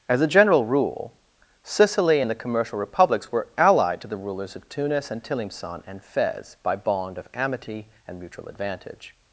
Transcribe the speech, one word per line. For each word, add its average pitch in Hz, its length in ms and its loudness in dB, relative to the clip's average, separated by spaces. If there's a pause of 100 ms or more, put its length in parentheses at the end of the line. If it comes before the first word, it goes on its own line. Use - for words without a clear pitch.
As 127 120 4
a 156 60 4
general 180 380 6
rule, 117 480 -2 (500)
Sicily 175 580 4
and 120 120 0
the 110 40 0
commercial 117 440 -2
Republics 101 540 0
were 117 240 -2
allied 135 440 4
to - 60 -14
the 104 100 -6
rulers 98 380 -8
of 92 140 -16
Tunis 147 420 -4
and 113 120 -8
Tilimsān 98 640 -8
and 98 160 -14
Fez - 600 -4
by 92 140 0
bond 95 400 -4
of 90 160 -12
amity 120 540 -6 (200)
and 90 120 -12
mutual - 280 -14
advantage. - 680 -10 (200)